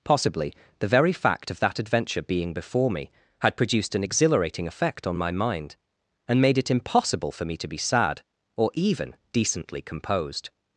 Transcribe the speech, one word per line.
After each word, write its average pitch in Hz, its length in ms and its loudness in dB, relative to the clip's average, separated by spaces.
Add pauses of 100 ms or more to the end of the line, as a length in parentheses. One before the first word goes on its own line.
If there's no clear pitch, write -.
Possibly 82 500 0 (260)
the 107 80 -2
very 143 260 4
fact - 380 -2
of 92 80 -8
that 104 200 2
adventure 113 420 0
being 87 320 -2
before 123 380 -2
me 73 200 -6 (280)
had - 180 2
produced 110 380 0
an 98 80 0
exhilarating 95 680 2
effect - 380 -4
on 87 120 0
my 85 140 -2
mind, 90 460 -4 (500)
and 123 140 4
made 131 180 6
it 131 120 -2
impossible 120 600 0
for - 140 -8
me 82 120 -4
to - 100 -10
be 78 100 -8
sad, 92 440 0 (360)
or 113 160 2
even 156 420 -2 (160)
decently 82 500 -2
composed. 80 680 -4 (260)